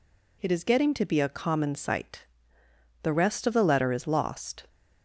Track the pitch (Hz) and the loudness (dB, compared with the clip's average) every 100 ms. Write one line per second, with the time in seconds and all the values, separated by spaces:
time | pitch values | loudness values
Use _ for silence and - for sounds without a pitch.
0 | _ _ _ _ 185 175 - 247 294 277 | _ _ _ _ -2 -2 2 2 2 0
1 | 190 151 139 - 170 160 147 143 - 98 | 0 2 0 -2 -2 0 0 -4 -4 -6
2 | - - - _ _ _ _ _ _ _ | -6 -20 -20 _ _ _ _ _ _ _
3 | 160 156 190 - 233 226 185 139 127 123 | -2 2 0 0 0 2 4 4 2 -2
4 | 151 156 - - - - - _ _ _ | 0 0 -2 -6 -14 -16 -20 _ _ _